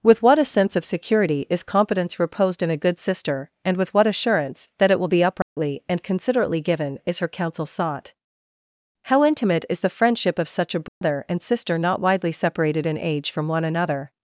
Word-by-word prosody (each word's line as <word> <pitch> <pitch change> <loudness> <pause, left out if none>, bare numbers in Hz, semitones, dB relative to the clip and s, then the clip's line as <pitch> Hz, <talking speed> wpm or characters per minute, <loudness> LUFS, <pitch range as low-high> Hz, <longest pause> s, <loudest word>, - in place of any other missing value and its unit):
With 230 0 +7
what 270 +5 +8
a 300 - +4
sense 200 -5 +1
of 180 - +1
security 175 -5 0
is 175 0 -1
confidence 195 -4 0
reposed 180 +2 0
in 170 - 0
a 155 -2 -4
good 180 -1 +2
sister, 150 -7 -3
and 185 +1 0
with 190 -1 -2
what 210 +1 +6
assurance 205 - 0
that 195 -1 +6
it 190 -1 +4
will 180 - -1
be 175 -1 +4
uprightly 160 -6 -3
and 180 -1 -2
considerately 190 -1 0
given 150 -4 -2
is 175 0 -1
her 170 - -1
counsel 165 -2 -5
sought! - - -5 0.9
How 265 +2 +4
intimate 235 - +2
is 170 0 -3
the 190 - +2
friendship 230 -3 +2
of 165 - -1
such 180 -2 -2
a 175 - -1
brother 155 -3 -4
and 175 -1 -3
sister 235 -8 -1
not 175 +4 0
widely 185 -2 +1
separated 160 -1 -1
in 155 -1 -1
age 150 -2 -3
from 155 0 -4
one 165 0 -1
another! 155 -4 -2
175 Hz, 200 wpm, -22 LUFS, 160-195 Hz, 0.9 s, what